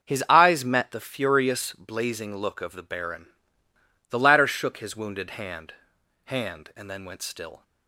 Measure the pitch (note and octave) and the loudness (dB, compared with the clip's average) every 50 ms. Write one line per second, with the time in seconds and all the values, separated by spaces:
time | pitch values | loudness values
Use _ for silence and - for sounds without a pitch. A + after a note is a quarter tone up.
0 | _ - C#3+ C3 C#3+ - C#3 D#3+ F3 F3+ F3 C#3+ B2+ B2 B2+ B2+ A#2+ _ - A2 | _ -4 -4 -4 2 6 8 10 10 8 6 2 0 0 0 0 0 _ -10 -12
1 | - - - - C3+ C3+ C#3 C3+ C3 C3 B2+ A#2+ - - - _ F2+ - A2 A2+ | -12 -12 -4 -2 2 2 4 4 2 2 -2 -2 -6 -8 -10 _ -16 -8 -6 -4
2 | A#2 A#2+ A2+ G#2+ A2 G#2 G2+ G2 G#2 G2 - - F#2 F2 F2+ F#2 E2+ _ E2+ F2 | -4 -4 -4 -6 -8 -8 -6 -4 -6 -6 -6 -6 -12 -10 -10 -14 -12 _ -10 -8
3 | F2 E2+ E2 E2 E2+ _ _ _ _ _ _ _ _ _ _ _ _ _ _ _ | -8 -8 -10 -12 -16 _ _ _ _ _ _ _ _ _ _ _ _ _ _ _
4 | _ _ - A#2+ C3 C#3 D3 D3 C#3+ C3 - - - C3 - - A2 G2+ - G#2+ | _ _ -4 2 6 6 8 6 6 2 0 -4 -6 -6 -6 -8 -12 -12 -8 -8
5 | A2 G#2 G2 F#2+ F#2+ F#2 - - G#2+ F#2 F2 D#2+ D#2+ - - _ _ _ _ _ | -8 -6 -6 -8 -8 -8 -10 -12 -10 -10 -10 -12 -14 -18 -20 _ _ _ _ _
6 | _ _ _ _ _ - C3+ C3 A2+ F#2+ E2+ D#2 D#2 - - - G#2+ G2 F#2+ G2 | _ _ _ _ _ -8 -6 -6 -6 -6 -10 -12 -18 -20 -18 -18 -14 -12 -12 -12
7 | F#2+ F2+ F2+ - - - - - E2+ D#2+ - - _ _ _ _ _ | -12 -14 -12 -12 -12 -12 -10 -12 -12 -14 -14 -18 _ _ _ _ _